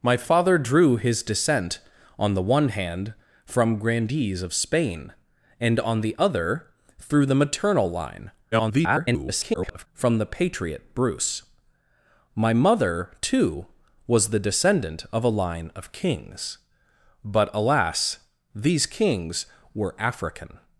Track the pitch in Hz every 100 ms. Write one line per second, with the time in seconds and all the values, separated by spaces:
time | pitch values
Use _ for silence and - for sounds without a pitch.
0 | 123 123 - 170 180 175 117 147 165 117
1 | 123 113 - 104 - 139 87 - _ _
2 | - - 101 98 95 139 143 104 90 87
3 | 104 - _ _ - 123 113 107 113 117
4 | 113 151 107 92 90 - - 156 143 80
5 | 67 - _ _ _ _ 117 117 113 113
6 | 107 - 190 113 85 139 - _ _ -
7 | - 147 139 135 143 - 208 180 90 85
8 | 69 50 - _ _ 113 110 120 165 247
9 | 170 131 135 - - 226 - - - -
10 | 123 113 104 - 175 - 85 73 - -
11 | 127 - - - - _ _ _ _ _
12 | _ _ _ - 113 117 170 226 101 85
13 | 87 - - 262 151 76 - _ _ _
14 | - 117 107 107 101 - 180 202 87 80
15 | - 113 120 107 90 85 80 - - -
16 | 185 95 - 90 - - _ _ _ _
17 | _ _ 107 107 104 107 110 143 85 -
18 | - - _ _ _ 101 131 165 - -
19 | 214 104 82 85 - _ _ - 98 -
20 | 110 - 80 - - - _